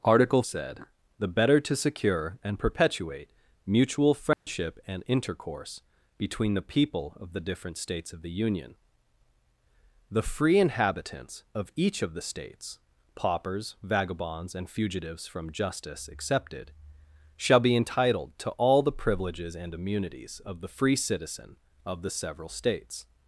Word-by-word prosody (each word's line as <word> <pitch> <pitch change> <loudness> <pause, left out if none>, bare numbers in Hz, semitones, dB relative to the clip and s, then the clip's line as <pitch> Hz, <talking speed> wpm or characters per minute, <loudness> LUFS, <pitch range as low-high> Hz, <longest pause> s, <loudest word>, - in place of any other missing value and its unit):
Article 125 +3 +7
said: - - -6 0.4
'The 100 - 0
better 115 +11 +6
to 145 0 -1
secure 105 - 0
and 100 -1 -4
perpetuate - - +1 0.3
mutual 135 +7 +5
friendship 150 - -2
and 95 -2 -8
intercourse 130 0 -3 0.4
between 105 -2 -1
the 95 -2 -3
people 145 0 +1
of 90 -5 -14
the - - -4
different 90 -3 -7
States 85 -2 -5
of 85 -2 -15
the 85 0 -9
Union, 100 -2 -2 1.4
the 110 +1 +1
free 160 +6 +4
inhabitants 190 -4 +1
of 105 -4 -5
each 195 +5 +1
of 80 - -2
the - - -8
States - - -9 0.3
(paupers, 100 +3 -3
vagabonds 90 -2 -2
and 90 0 -7
fugitives 90 -7 -4
from 80 -3 -9
justice - - -5
excepted) 75 0 -3 0.6
shall 125 +10 +7
be 120 0 +5
entitled 120 +1 +2
to - - -3
all 130 +3 +6
the 145 0 0
privileges 85 -3 -2
and 85 0 -9
immunities 95 +1 -5
of 90 -4 -10
the 95 - -9
free 135 0 +3
citizen, 130 - -3 0.3
of 90 -2 -6
the - - -5
several 80 +1 -6
States.' - - -3
100 Hz, 140 wpm, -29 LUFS, 85-125 Hz, 1.4 s, Article